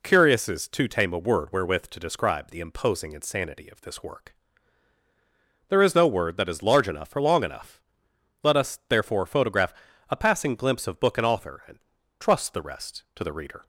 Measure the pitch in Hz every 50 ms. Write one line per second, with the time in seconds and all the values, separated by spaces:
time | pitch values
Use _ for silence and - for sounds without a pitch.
0 | - - 190 185 165 147 127 110 - - 90 78 - - - - 139 - - -
1 | 104 87 87 87 90 117 117 85 73 - - 95 92 87 92 87 - - - -
2 | - 80 - - 117 104 80 73 76 - - 85 85 82 _ - - 123 95 -
3 | - 78 76 - - - - 101 90 80 71 - 78 - - _ - - - -
4 | - - - - _ - _ _ _ _ _ _ _ _ _ _ _ _ _ _
5 | _ _ _ _ _ _ _ _ _ _ _ _ _ _ 196 196 196 185 - -
6 | 175 151 107 90 85 82 85 92 98 87 85 76 95 107 123 143 120 95 80 73
7 | 76 - - 143 139 151 175 160 110 76 65 - - - - _ _ _ _ _
8 | _ _ _ _ _ _ _ _ - 151 147 143 139 - - - _ _ 120 110
9 | - - 113 98 92 - - 143 127 113 95 101 92 - - - - _ _ _
10 | _ _ 139 - - 220 208 - - 147 123 - 127 131 127 - - - 90 _
11 | - 120 - - 113 117 117 - - 73 67 - - - - _ _ _ _ _
12 | _ _ _ _ - - 196 - - - - - 78 71 69 - - - - -
13 | _ _ _ - 90 80 73 80 76 69 - - -